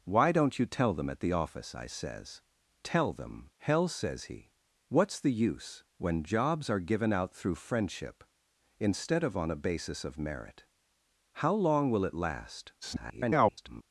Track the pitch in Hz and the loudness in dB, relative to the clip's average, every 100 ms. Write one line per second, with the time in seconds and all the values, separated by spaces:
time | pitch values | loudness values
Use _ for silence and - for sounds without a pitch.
0 | - 104 151 170 147 - 117 - 120 78 | 2 4 6 6 4 2 0 2 2 2
1 | 69 67 87 87 76 62 - 60 60 - | -2 -2 0 2 0 -6 -12 -10 -10 -8
2 | 67 53 50 - _ _ _ _ - 170 | -8 -10 -14 -18 _ _ _ _ -2 0
3 | 131 - 57 55 62 _ - 156 175 - | 0 -2 -10 -12 -16 _ 0 2 2 -2
4 | 90 64 - 53 - _ _ _ _ 139 | -4 -6 -10 -14 -16 _ _ _ _ 2
5 | 202 - 147 113 113 69 - - _ _ | 4 0 0 2 2 0 -10 -18 _ _
6 | 87 82 78 110 135 160 143 101 85 107 | 0 0 0 0 2 -2 -2 -2 0 0
7 | 110 98 92 - 101 82 - 120 95 - | 2 2 0 -2 -2 -2 -2 -2 0 -4
8 | 64 - - _ _ _ _ _ 104 95 | -10 -12 -20 _ _ _ _ _ 0 0
9 | - 165 156 95 82 76 92 85 - 73 | -2 0 0 -2 -2 -2 -2 -2 -4 -8
10 | 78 69 76 69 55 - _ _ _ _ | -8 -6 -6 -6 -12 -18 _ _ _ _
11 | _ _ _ - 151 214 175 147 139 110 | _ _ _ -2 0 2 4 4 4 2
12 | 95 82 85 64 53 - - _ - - | 2 0 -2 -4 -10 -16 -18 _ -8 -8
13 | 57 - 120 151 110 - - 113 - | -8 -4 2 4 4 2 -16 -18 -16